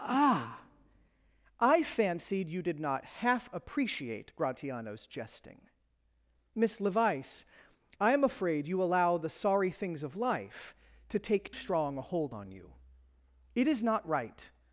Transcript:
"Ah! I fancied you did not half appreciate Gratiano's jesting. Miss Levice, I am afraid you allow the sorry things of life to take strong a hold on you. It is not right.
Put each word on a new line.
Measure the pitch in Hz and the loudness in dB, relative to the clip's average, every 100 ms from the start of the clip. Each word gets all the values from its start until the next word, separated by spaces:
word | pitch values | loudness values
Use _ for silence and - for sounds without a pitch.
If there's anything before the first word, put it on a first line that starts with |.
"Ah! | 143 262 294 175 113 - - _ - _ _ _ _ _ _ - | 2 4 6 4 0 -12 -20 _ -20 _ _ _ _ _ _ 2
I | 233 330 | 6 6
fancied | 302 - 196 170 - 196 170 | 4 2 2 0 -2 -4 -2
you | 180 | -4
did | 170 151 | -4 -2
not | 151 135 | -2 -2
half | - - 240 247 - | -4 -2 0 0 -2
appreciate | 175 - - 247 - 123 104 - | -12 -4 -2 -2 -2 -6 -6 -10
Gratiano's | - 143 123 139 123 110 104 | -2 -2 -2 -6 -6 -8 -10
jesting. | - - 110 - - - _ _ _ _ _ _ _ _ _ | -12 -12 -10 -14 -18 -20 _ _ _ _ _ _ _ _ _
Miss | 220 220 - | 0 0 0
Levice, | 202 190 226 143 - - - - - _ _ - | 0 2 2 0 -6 -14 -18 -20 -20 _ _ 0
I | 208 | 2
am | 285 | 4
afraid | 277 - 180 151 147 | 2 2 0 0 0
you | 185 | 0
allow | 180 180 175 175 | 2 4 4 2
the | 156 | -2
sorry | - 208 196 185 | 0 2 4 2
things | - 190 156 | -2 -6 -4
of | 143 | -6
life | 170 247 165 98 - - - - - - | -2 -2 -2 -4 -14 -18 -20 -20 -20 -4
to | 202 | -4
take | - 202 202 | 2 0 0
strong | - - 170 143 139 | -12 -2 0 0 -4
a | |
hold | 127 175 147 | -4 -2 -2
on | 113 98 | -6 -12
you. | 95 - - - - _ _ _ _ _ | -14 -18 -20 -20 -20 _ _ _ _ _
It | - 269 | 0 2
is | 262 | 2
not | 226 220 165 | 2 0 0
right. | 151 117 - - _ _ | -2 -2 -10 -20 _ _